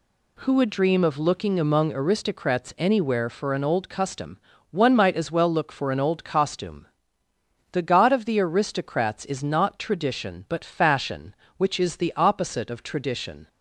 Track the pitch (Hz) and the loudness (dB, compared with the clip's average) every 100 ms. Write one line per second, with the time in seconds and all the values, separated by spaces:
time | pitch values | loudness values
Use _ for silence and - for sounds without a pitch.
0 | _ _ _ - - 262 240 - 190 185 | _ _ _ -8 0 2 2 2 2 4
1 | 170 139 156 180 214 185 151 151 156 135 | 2 2 0 0 0 0 2 2 2 -2
2 | 143 214 - - - 123 - - 175 220 | -2 -2 -4 -4 -2 -2 -4 -4 0 2
3 | 143 120 117 - 139 139 143 180 185 - | 2 0 -2 -4 -4 -2 0 -2 -4 -6
4 | 190 - 76 92 _ _ _ 160 240 247 | -6 -6 -14 -14 _ _ _ 2 4 6
5 | 190 165 143 165 170 160 147 - 139 131 | 4 2 -2 2 2 0 -4 -6 -2 0
6 | 143 165 - 160 147 - 90 73 _ _ | 0 -2 -2 0 0 -4 -12 -12 _ _
7 | _ _ _ _ _ _ _ 180 170 180 | _ _ _ _ _ _ _ -6 4 6
8 | 233 269 214 214 180 180 208 - - - | 6 2 0 0 2 0 -2 -6 -4 -2
9 | 110 - - 135 143 156 185 - - 185 | -2 -4 -10 -6 -2 0 0 -2 -6 -2
10 | 143 - 101 87 - 165 - - 156 139 | -2 -4 -10 -12 -8 -8 -8 2 2 2
11 | - 78 82 _ _ _ 190 - 180 - | -2 -10 -14 _ _ _ -4 0 -2 -2
12 | 170 - 180 202 170 131 107 120 - 151 | -4 2 2 2 -4 -6 -6 -10 -8 -6
13 | 135 120 - 76 78 _ | -4 -6 -8 -14 -20 _